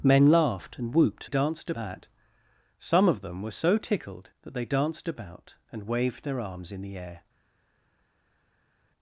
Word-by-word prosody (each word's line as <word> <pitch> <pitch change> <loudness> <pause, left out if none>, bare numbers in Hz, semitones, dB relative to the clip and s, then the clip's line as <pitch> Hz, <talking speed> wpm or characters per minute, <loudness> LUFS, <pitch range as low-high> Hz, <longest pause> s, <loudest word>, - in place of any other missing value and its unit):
Men 140 +1 +8
laughed 150 - +2
and 120 -1 -4
whooped 165 +1 +3
danced 150 +5 -1
that; 110 - -7 0.7
some - - +4
of - - +2
them 90 +3 -8
were 110 - -6
so 180 - +3
tickled 100 - -5
that - - -14
they 125 -2 -3
danced 145 +6 -1
about 100 - -11 0.2
and 110 -1 -9
waved 120 +1 -1
their 135 -3 -3
arms 90 -5 -8
in 95 -1 -8
the 100 0 -9
air. 85 -1 -11
120 Hz, 155 wpm, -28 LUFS, 95-145 Hz, 0.7 s, Men